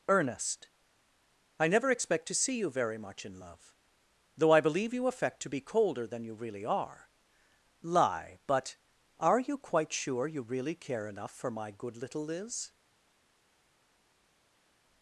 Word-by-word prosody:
Ernest, 160 - +2 0.9
I 160 - +5
never 225 +9 +5
expect 170 -10 +1
to - - -4
see 260 +6 +3
you 215 - -1
very 120 -5 -2
much 100 -3 -12
in 95 -3 -14
love, 85 -2 -19 0.6
though 160 0 +6
I 160 -1 +11
believe 185 +10 +1
you 250 +1 0
affect 255 0 -1
to - - -8
be 140 -2 -4
colder 160 - +1
than 115 0 -8
you 115 - -10
really 110 -2 -9
are; - - -3 0.7
lie 170 +1 +2
but - - 0 0.4
are 230 - +5
you 285 +2 -3
quite 160 - 0
sure 130 -5 -1
you 150 -3 -6
really 130 +7 -4
care 125 -10 -6
enough 100 -1 -10
for - - -6
my 110 -2 -7
good 115 +3 -10
little 135 +5 -7
Liz? 175 +10 -5
150 Hz, 150 wpm, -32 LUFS, 115-190 Hz, 0.9 s, I